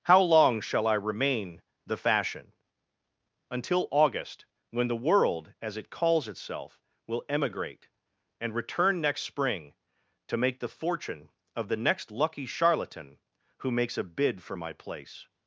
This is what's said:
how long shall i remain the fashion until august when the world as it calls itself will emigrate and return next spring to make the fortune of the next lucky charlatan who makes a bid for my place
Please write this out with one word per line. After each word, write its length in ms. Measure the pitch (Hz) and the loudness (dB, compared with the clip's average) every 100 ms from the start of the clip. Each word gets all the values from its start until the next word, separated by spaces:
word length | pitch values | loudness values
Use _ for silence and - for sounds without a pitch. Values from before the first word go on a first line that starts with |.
how 140 | - 190 | 8 6
long 420 | 180 160 143 113 | 8 8 8 4
shall 260 | - 123 110 | 0 0 2
i 80 | |
remain 680 | 107 104 104 139 123 95 85 _ _ | 2 0 -2 0 0 -4 -12 _ _
the 120 | - 110 | -6 -2
fashion 560 | 123 107 98 78 - _ _ _ _ _ _ _ _ _ _ | 2 2 0 -8 -16 _ _ _ _ _ _ _ _ _ _
until 360 | 127 - 180 170 | -8 0 0 2
august 540 | 143 151 101 78 - - _ _ | 2 2 2 -8 -14 -20 _ _
when 160 | 117 123 | -2 0
the 80 | |
world 580 | 117 131 196 123 82 80 - | 0 4 4 4 0 -8 -10
as 160 | 113 104 | -8 -8
it 140 | 101 | -12
calls 360 | - 165 165 117 | -2 2 2 -2
itself 520 | 92 - 80 67 _ _ _ | -12 -8 -8 -8 _ _ _
will 180 | - 117 - | -6 -6 -2
emigrate 580 | 147 135 95 82 - _ _ _ _ _ _ | -2 -2 -4 -8 -10 _ _ _ _ _ _
and 160 | 117 | -4
return 440 | 113 113 - 185 185 | -4 -4 0 0 2
next 220 | 151 143 | -2 -4
spring 540 | - - 135 95 76 _ _ _ _ _ - | -8 -2 -2 -2 -8 _ _ _ _ _ -6
to 100 | 117 | -2
make 220 | 127 123 | -2 -2
the 140 | 117 | -10
fortune 560 | - 160 175 - 78 90 _ _ | -6 -4 -4 -6 -10 -14 _ _
of 120 | - 104 | -8 -4
the 100 | 107 | 0
next 340 | 127 190 - | 0 0 -6
lucky 360 | 110 156 - 131 | -2 -2 -2 -10
charlatan 720 | - 170 147 87 - 71 69 _ _ _ _ | 2 2 2 -2 -8 -16 -20 _ _ _ _
who 120 | 131 | -2
makes 280 | 120 120 - | 0 0 -2
a 60 | |
bid 380 | 95 82 139 98 | -4 0 0 0
for 140 | - | -8
my 180 | 92 82 | -8 -8
place 560 | 82 - 80 67 - - _ | -10 -10 -10 -12 -20 -20 _